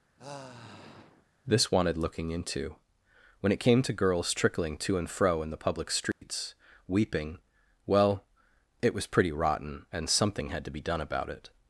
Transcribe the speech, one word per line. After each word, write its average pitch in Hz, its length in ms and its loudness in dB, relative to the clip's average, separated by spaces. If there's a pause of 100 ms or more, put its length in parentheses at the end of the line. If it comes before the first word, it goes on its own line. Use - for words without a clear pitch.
(1500)
This 110 220 4
wanted 87 260 4
looking 82 360 -2
into. 78 440 -6 (640)
When 98 120 2
it 92 80 0
came 127 240 6
to - 80 -2
girls 92 420 0
trickling 82 440 0
to 95 200 0
and 85 100 -2
fro 85 360 2
in 78 80 -6
the 78 60 -8
public 82 340 -4
streets, - 640 -6 (320)
weeping, 87 500 -2 (480)
well, 101 380 4 (580)
it 117 120 2
was 98 120 -6
pretty 90 260 2
rotten 76 600 -2
and 80 180 -6
something 98 400 0
had 76 140 -6
to 73 80 -10
be 76 80 -8
done 82 200 -2
about 71 300 -6
it. - 200 -14 (200)